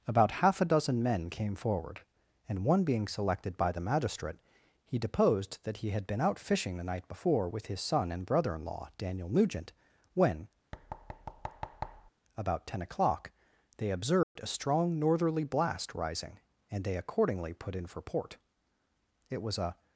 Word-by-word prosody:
About 110 -3 +6
half 190 +6 +4
a - - +7
dozen 150 -7 +3
men 105 -9 +1
came 100 +3 -3
forward; 100 -8 -3 0.4
and, 95 -3 -3
one 180 +5 +6
being 120 -8 +2
selected 100 -2 -2
by 85 0 +2
the 85 - -6
magistrate, 85 - -1 0.5
he - - -2
deposed 95 0 +2
that 110 -1 -4
he 110 0 -4
had 100 -1 -3
been 105 0 -2
out 195 +4 +3
fishing 145 - 0
the 85 - -7
night 90 0 -5
before 90 - +1
with 110 +5 -6
his 100 -2 -5
son 85 -2 +2
and 90 +1 -6
brother 150 - +2
in 80 - -9
law, 70 - -8
Daniel 95 -2 -5
Nugent, 205 - +2 0.4
when, 80 - +3 1.9
about - - -2
ten - - -6
o'clock, - - 0 0.5
they 105 -2 -1
observed 155 - +2
a - - -8
strong 160 +4 +2
northerly 160 0 +3
blast 140 - 0
rising, - - -4 0.3
and 100 -2 -4
they 95 -2 -2
accordingly 90 - 0
put 95 +2 -8
in 90 -2 -6
for 90 - -11
port. - - -5 0.9
It - - -4
was 105 -3 -2
a 85 0 -3
105 Hz, 165 wpm, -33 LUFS, 90-150 Hz, 1.9 s, a